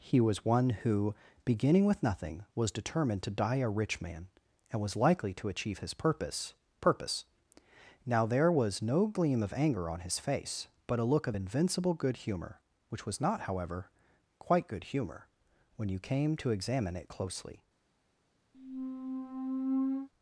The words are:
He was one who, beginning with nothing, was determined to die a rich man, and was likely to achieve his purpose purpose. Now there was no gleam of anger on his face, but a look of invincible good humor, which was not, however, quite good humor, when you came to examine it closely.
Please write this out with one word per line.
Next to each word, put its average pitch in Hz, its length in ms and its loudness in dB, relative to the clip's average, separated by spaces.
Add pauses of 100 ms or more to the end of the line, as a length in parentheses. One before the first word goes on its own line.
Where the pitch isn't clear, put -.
He - 160 4
was 110 240 4
one 123 280 4
who, 104 420 2 (320)
beginning 139 400 4
with 202 180 2
nothing, 87 400 -2 (100)
was 113 160 0
determined 107 540 -2
to 104 180 -2
die 113 140 2
a 127 120 0
rich 104 320 -2
man, 85 280 -10 (420)
and 110 100 -4
was 104 140 -4
likely 113 400 2
to - 140 -6
achieve 95 320 -6
his 90 120 -8
purpose - 640 -4 (260)
purpose. - 440 4 (840)
Now 117 180 4
there 135 280 4
was 117 280 2
no 143 280 2
gleam 156 340 2
of 101 100 0
anger 113 380 2
on 85 100 -4
his 87 200 -6
face, - 480 -4 (180)
but 120 140 0
a 117 100 2
look 147 160 2
of 117 100 -2
invincible 165 600 0
good 131 240 -2
humor, - 420 -6 (300)
which - 160 -8
was - 160 -6
not, 185 200 0
however, 90 480 -6 (480)
quite - 300 0
good 101 160 -8
humor, - 440 -6 (500)
when 107 100 -4
you 95 100 -2
came 147 380 -2
to 135 140 -4
examine 104 460 -2
it - 120 -10
closely. - 560 -10 (2500)